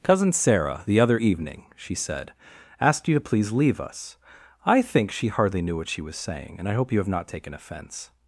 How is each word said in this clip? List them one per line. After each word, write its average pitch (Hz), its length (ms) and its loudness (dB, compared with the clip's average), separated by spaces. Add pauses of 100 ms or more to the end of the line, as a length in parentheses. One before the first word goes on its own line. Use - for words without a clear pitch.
"Cousin 190 300 4
Sarah, 76 540 2
the 104 120 4
other 117 200 4
evening," 92 480 -2 (100)
she - 180 -12
said, - 380 -8 (480)
"asked 147 300 0
you 156 60 2
to - 140 -2
please 107 220 2
leave 123 300 0
us. - 340 -12 (500)
I 247 160 6
think 117 300 2
she - 160 -2
hardly 98 340 2
knew 85 140 -2
what 80 140 -6
she - 120 -8
was 78 140 -10
saying, 73 420 -10
and 92 120 -4
I 101 40 0
hope 127 200 0
you 107 60 2
have 95 140 -2
not 85 140 -4
taken 76 260 -12
offense." - 560 -14 (180)